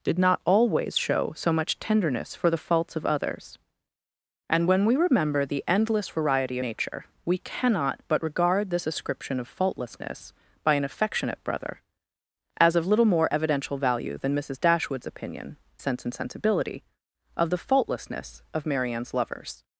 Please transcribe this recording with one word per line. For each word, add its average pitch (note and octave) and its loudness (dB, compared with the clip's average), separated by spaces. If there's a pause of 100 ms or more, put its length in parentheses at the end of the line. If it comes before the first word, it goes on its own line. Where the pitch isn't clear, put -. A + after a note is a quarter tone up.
did E3+ 0
not F#3 2
"always" G3 2
show - 0
so - 0
much D#3+ -2
tenderness D#3+ 0
for - 2
the D#3+ 2
faults - 0
of D3+ -4
others, - -2 (920)
and E3+ 2
when F#3+ 4
we A#3 4
remember E3 2
the C#3+ -2
endless G#3+ 2
variety C3+ 0
nature - -6 (200)
we F3+ 2
cannot E3+ 0
but D#3 2
regard F3 0
this F3 -2
ascription - -4
of A#2+ -6
"faultlessness" - -6 (300)
by D3+ 4
an C#3+ 0
affectionate - -4
brother - -6 (800)
as E3+ 6
of E3+ 0
little A3 4
more E3+ 4
evidential D3 -2
value B2+ -2
than C#3+ -2
Missus C#3 -4
Dashwood's E3 0
opinion - -10 (200)
(Sense - -4
and B2 -4
Sensibility) C#3+ -4 (540)
of E3 0
the F3 -2
"faultlessness" - -2 (100)
of D#3 -4
Marianne's B2 -4
lovers. - -6 (160)